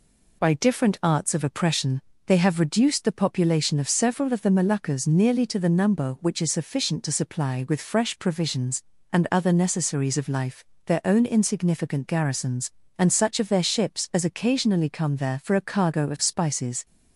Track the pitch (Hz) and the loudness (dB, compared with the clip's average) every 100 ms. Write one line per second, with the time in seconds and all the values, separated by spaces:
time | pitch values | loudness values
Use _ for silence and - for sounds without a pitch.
0 | _ _ _ _ 165 151 247 - 226 - | _ _ _ _ 0 4 2 2 0 2
1 | 170 151 - 160 151 - 175 - 135 131 | 2 0 0 -2 -2 0 0 0 -2 -4
2 | - - - 185 190 170 156 208 277 - | -8 -18 2 4 4 2 0 2 2 2
3 | - - 196 - 170 160 - 143 139 - | -4 -2 -2 2 2 2 0 -2 0 0
4 | 233 240 277 240 202 190 185 208 - 135 | 0 0 -2 0 2 2 2 0 -2 -2
5 | 151 160 226 247 240 202 175 170 208 190 | 2 4 4 2 0 0 2 2 2 0
6 | 135 131 170 - 160 - - 269 - 151 | -2 -2 -4 -2 -2 -4 -4 -4 -4 -4
7 | - - 165 - 139 127 131 151 - 214 | -4 -4 -4 -2 -2 -2 -2 -4 -2 -2
8 | 233 - 190 165 160 131 127 131 - - | -2 -4 -4 -2 -4 -2 -4 -6 -12 -20
9 | _ 180 165 185 175 175 180 - - 147 | _ 0 2 0 2 2 2 -2 -2 -2
10 | 139 147 143 135 131 - - - - 170 | -2 -2 -2 -4 -4 -8 -20 -18 -4 -2
11 | 180 214 240 226 202 196 175 160 160 143 | 2 2 4 2 0 0 0 0 -2 -4
12 | 127 165 147 127 131 123 - - - - | -2 -2 0 -2 -4 -4 -6 -12 -20 0
13 | 180 - 220 - 208 196 170 - 185 - | 2 4 0 0 0 0 2 0 -2 -4
14 | - 185 170 - 220 262 226 185 156 - | -4 -2 -2 -2 -2 0 2 2 0 -2
15 | 156 139 135 135 - 196 - 202 175 156 | -2 0 -2 -4 0 -2 0 0 0 0
16 | 147 147 - - 160 - 123 123 - _ | -2 -2 -4 -2 -2 -2 -6 -6 -12 _
17 | _ | _